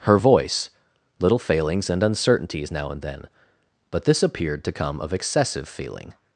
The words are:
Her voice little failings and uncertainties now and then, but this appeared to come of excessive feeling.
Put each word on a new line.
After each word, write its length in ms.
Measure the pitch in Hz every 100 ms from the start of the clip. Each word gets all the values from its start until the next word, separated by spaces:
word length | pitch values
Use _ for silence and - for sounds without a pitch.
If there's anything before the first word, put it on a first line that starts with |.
Her 160 | - 104
voice 540 | 120 101 65 - - _ _ _ _ _
little 180 | 90 120
failings 520 | - 80 78 92 95
and 120 | 90
uncertainties 720 | 107 107 - 123 85 80 73
now 180 | 78 71
and 120 | 71
then, 240 | 73 69 - _ _ _ _ _ _
but 160 | 87 -
this 160 | 156
appeared 420 | 180 - 82 73
to 100 | -
come 300 | - 76 73
of 120 | 76
excessive 540 | 92 - 151 131 - -
feeling. 460 | - - - - - _